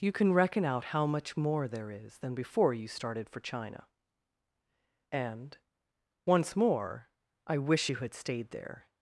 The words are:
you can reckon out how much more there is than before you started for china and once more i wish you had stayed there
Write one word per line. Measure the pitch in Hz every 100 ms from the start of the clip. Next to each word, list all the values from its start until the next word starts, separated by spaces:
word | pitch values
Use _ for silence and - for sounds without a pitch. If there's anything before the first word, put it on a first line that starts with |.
you | 196
can | - 202
reckon | 180 185 220
out | 160 127
how | - 156
much | 151 147 - -
more | 151 151 131
there | 113 107
is | 104 110 -
than | 131
before | 127 123 - 175
you | 117 110
started | - 120 113 107
for | 120
china | - 123 110 - _ _ _ _ _ _ _ _ _ _ _ _ _
and | 143 123 113 139 - _ _ _ _ _ _
once | - 180 160
more | 190 233 131 95 120 - _ _ _
i | - 151
wish | 139 160 -
you | 120
had | 120
stayed | - - 120 110
there | - - - _ _